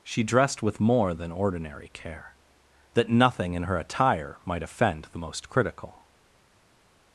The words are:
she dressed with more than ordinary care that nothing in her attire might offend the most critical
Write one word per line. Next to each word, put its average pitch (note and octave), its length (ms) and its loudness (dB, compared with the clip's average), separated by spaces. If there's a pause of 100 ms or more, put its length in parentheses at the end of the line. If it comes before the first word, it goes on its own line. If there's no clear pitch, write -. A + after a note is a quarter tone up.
she - 200 -2
dressed B2 400 2
with G#2+ 160 0
more G#2+ 340 4
than E2+ 180 -6
ordinary E2+ 580 -4
care - 480 -14 (580)
that A#2 140 2
nothing A#2 440 4
in F2 100 -2
her F#2 160 -2
attire D#2+ 680 0
might F2 180 -4
offend D#2+ 460 0
the - 100 -12
most D#2 300 -10
critical - 600 -4 (1080)